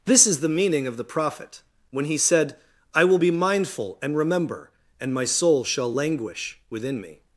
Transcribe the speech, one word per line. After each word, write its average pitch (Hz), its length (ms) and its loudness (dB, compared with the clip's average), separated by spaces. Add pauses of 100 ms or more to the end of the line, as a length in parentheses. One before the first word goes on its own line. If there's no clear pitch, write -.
This 247 200 6
is 185 140 -2
the 156 100 -2
meaning 156 380 0
of 117 100 -8
the 120 60 -8
Prophet - 580 -6 (300)
when 139 140 -4
he 151 120 -4
said, 156 380 2 (400)
'I 160 80 6
will 185 160 6
be 175 120 4
mindful 175 720 -2
and 147 140 -4
remember, 156 540 -2 (280)
and 131 140 -6
my 127 140 -2
soul 151 360 2
shall 120 320 -2
languish 135 680 -4 (100)
within 117 300 -6
me. 80 180 -16 (180)